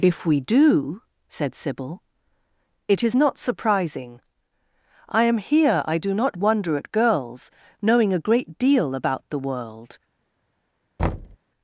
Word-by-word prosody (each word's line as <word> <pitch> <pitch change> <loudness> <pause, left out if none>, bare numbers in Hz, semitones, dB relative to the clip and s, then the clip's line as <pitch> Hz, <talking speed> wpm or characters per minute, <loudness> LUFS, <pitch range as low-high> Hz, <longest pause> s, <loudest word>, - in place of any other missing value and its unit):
"If 180 -2 +2
we 155 -3 +3
do," 220 - +3 0.3
said - - -5
Sybil, - - -5 0.9
"it 200 +3 +2
is 235 +1 +1
not 280 +2 +3
surprising. 180 - -2 0.9
I 225 +2 +3
am 235 -1 +2
here 295 +8 +2
I 160 +1 -1
do 195 +4 -3
not 225 0 -1
wonder 200 -5 0
at - - -11
girls 165 - 0 0.3
knowing 220 -2 +3
a 180 - +1
great 215 -3 -1
deal 250 - +2
about 130 0 -4
the 145 - -4
world. 120 -4 -9
195 Hz, 130 wpm, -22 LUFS, 145-235 Hz, 0.9 s, we